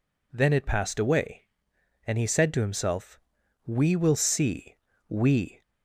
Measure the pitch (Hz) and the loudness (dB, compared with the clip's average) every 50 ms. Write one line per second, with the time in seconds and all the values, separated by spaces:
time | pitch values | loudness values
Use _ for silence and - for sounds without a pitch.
0 | _ _ _ _ _ _ - 117 131 147 147 135 - - - 107 98 - - - | _ _ _ _ _ _ -2 0 2 2 2 0 0 0 -2 -2 -2 -4 -2 -2
1 | 107 120 160 143 - - - - _ _ _ _ _ _ _ _ _ _ _ _ | 0 2 2 0 0 -4 -12 -20 _ _ _ _ _ _ _ _ _ _ _ _
2 | _ - 110 117 117 110 - - 160 160 - 127 110 101 98 - - 95 87 95 | _ -4 -2 -2 -2 0 2 2 0 2 2 -2 -2 -2 -4 -4 -2 -2 -2 -4
3 | - - - _ _ _ _ _ _ _ _ _ _ - 117 120 143 165 180 175 | -6 -14 -20 _ _ _ _ _ _ _ _ _ _ -6 0 0 2 2 2 2
4 | 170 160 147 - - - - - 156 117 82 - - - _ _ _ _ _ _ | 2 2 2 2 0 -2 0 0 0 0 -2 -4 -10 -20 _ _ _ _ _ _
5 | _ _ 110 107 113 135 143 120 87 - - _ _ _ _ _ | _ _ -2 0 2 2 2 2 0 -4 -10 _ _ _ _ _